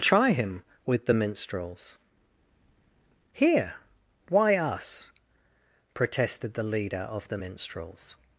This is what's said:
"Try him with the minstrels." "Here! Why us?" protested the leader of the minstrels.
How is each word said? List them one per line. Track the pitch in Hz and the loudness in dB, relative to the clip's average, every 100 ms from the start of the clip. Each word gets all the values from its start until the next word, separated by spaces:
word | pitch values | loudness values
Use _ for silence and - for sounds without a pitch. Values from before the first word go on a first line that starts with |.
"Try | - 196 262 | 4 4 4
him | 139 104 92 _ _ - | 2 -2 -6 _ _ -2
with | 123 - | 0 2
the | |
minstrels." | 113 104 104 - 95 87 87 - - _ _ _ _ _ _ _ _ _ _ _ _ _ | 2 2 -4 -8 -8 -8 -12 -16 -18 _ _ _ _ _ _ _ _ _ _ _ _ _
"Here! | - 311 302 90 - _ _ _ _ - | 2 4 4 2 -8 _ _ _ _ 2
Why | 185 214 | 4 6
us?" | 196 151 98 - - - _ _ _ _ _ _ _ _ | 4 2 -2 -8 -12 -14 _ _ _ _ _ _ _ _
protested | - 123 - 117 - 117 | -2 -2 0 -2 -2 -8
the | 110 | -6
leader | 110 107 101 92 107 | -4 -4 -4 -6 -6
of | 107 - | -8 -8
the | |
minstrels. | 101 92 98 - - 82 - - - _ | -8 -8 -10 -12 -10 -12 -14 -18 -18 _